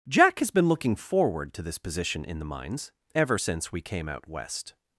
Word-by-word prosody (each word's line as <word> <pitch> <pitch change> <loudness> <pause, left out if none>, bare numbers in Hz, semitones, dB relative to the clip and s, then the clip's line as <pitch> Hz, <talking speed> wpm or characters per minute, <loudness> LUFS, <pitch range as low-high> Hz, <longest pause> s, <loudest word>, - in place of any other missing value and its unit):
Jack 365 +1 +8
has 295 - +2
been 185 -5 +5
looking 135 -9 +2
forward 145 - 0
to - - -8
this 85 0 -6
position 85 -4 -4
in 85 -2 -8
the 75 - -8
mines 75 - -7 0.2
ever 155 -5 +4
since 80 -2 -2
we 85 - -6
came 85 -7 -6
out 65 -4 -8
West. - - -7
90 Hz, 205 wpm, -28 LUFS, -, 0.2 s, Jack